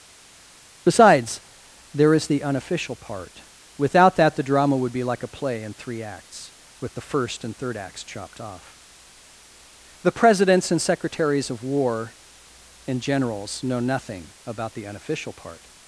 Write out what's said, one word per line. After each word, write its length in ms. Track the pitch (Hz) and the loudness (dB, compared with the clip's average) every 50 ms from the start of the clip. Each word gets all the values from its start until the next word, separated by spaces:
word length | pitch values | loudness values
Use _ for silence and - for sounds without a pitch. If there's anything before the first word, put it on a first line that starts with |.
| - - - - - - - - - - - - - - - - - | -20 -20 -20 -20 -20 -20 -20 -20 -20 -20 -20 -20 -20 -20 -20 0 0
Besides, 560 | 175 - - 233 202 170 135 117 113 - - - - - - - - - - - - - | 2 6 8 8 8 8 6 2 -4 -10 -12 -14 -20 -20 -20 -20 -20 -20 -20 -20 -10 0
there 200 | 143 151 151 160 | 4 4 6 6
is 140 | 156 - | 4 2
the 160 | - 151 143 143 | 0 -2 -2 0
unofficial 520 | 143 139 131 - - 180 160 - - 123 | -2 -4 -4 -4 -4 -6 -6 -4 -8 -10
part. 480 | - - - 107 95 87 - - - - - - - - - - | -12 -12 -12 -12 -12 -12 -16 -18 -20 -20 -20 -20 -20 -20 -20 -4
Without 380 | - 143 135 - 180 180 185 - | -2 -2 4 6 8 6 8 6
that, 200 | - 160 156 - | 6 2 4 2
the 80 | - 139 | -2 -2
drama 320 | 131 139 139 143 143 139 | 0 2 2 4 2 2
would 160 | 131 127 123 | 0 -2 -2
be 120 | 117 127 123 | -4 -4 -2
like 200 | 123 120 - - | -2 -4 -4 -6
a 40 | |
play 360 | 117 - - 147 135 120 110 110 | -12 -10 -8 -6 -6 -6 -6 -8
in 100 | 107 101 | -12 -14
three 280 | - - 131 120 113 | -12 -12 -12 -10 -10
acts, 500 | 113 107 95 85 - - - - - - - - - - - - | -10 -10 -12 -12 -14 -18 -18 -18 -18 -18 -20 -20 -20 -20 -14 -10
with 140 | 131 117 - | -10 -10 -10
the 80 | 123 | -12
first 420 | - - - 143 123 117 - - - | -10 -4 -2 -2 -2 -2 -6 -10 -10
and 120 | 113 104 | -12 -10
third 220 | - 135 123 113 | -8 -8 -8 -8
acts 260 | 107 95 90 - - - | -8 -10 -12 -14 -16 -16
chopped 360 | - - 113 92 - - - | -14 -14 -14 -14 -14 -14 -16
off. 360 | 120 107 95 87 - - - - - - - - - - - - - - - - - - - - - - - - - - - - | -14 -14 -14 -16 -20 -20 -20 -20 -20 -20 -20 -20 -20 -20 -20 -20 -20 -20 -20 -20 -20 -20 -20 -20 -20 -20 -20 -20 -20 -20 -20 -2
The 100 | - 180 | -2 -2
presidents 580 | - - 240 233 214 180 196 180 185 185 - - | 2 6 6 6 6 6 4 4 4 4 4 2
and 120 | 180 156 | 0 0
secretaries 680 | - - 175 - - 160 - - 160 147 143 143 131 - | 2 0 -2 -2 -2 -8 -4 -2 0 0 0 0 -2 -4
of 140 | 131 107 120 | -8 -8 -6
war 520 | 131 139 143 135 123 113 113 113 113 - - - - - - - - - - - - - - - | -2 0 0 0 0 -2 -4 -6 -10 -14 -20 -20 -20 -20 -20 -20 -20 -20 -20 -20 -20 -20 -14 -8
and 160 | - 127 127 | -6 -6 -4
generals 600 | 117 139 139 139 131 120 110 101 101 104 - - - | -2 -2 0 0 0 -2 -4 -6 -8 -10 -10 -6 -4
know 160 | 127 127 120 | -4 -2 -2
nothing 540 | 120 127 135 127 - - 110 90 82 78 - - - | 0 -2 -2 -4 -4 -10 -12 -12 -14 -18 -20 -16 -14
about 280 | 123 113 117 113 110 - | -12 -10 -8 -10 -8 -10
the 120 | 120 101 | -12 -12
unofficial 480 | 101 104 98 - - 156 151 - 117 - | -12 -12 -12 -8 -8 -8 -6 -8 -12 -14
part. 340 | - - 92 85 - - - - - - | -14 -16 -18 -18 -18 -20 -20 -20 -20 -20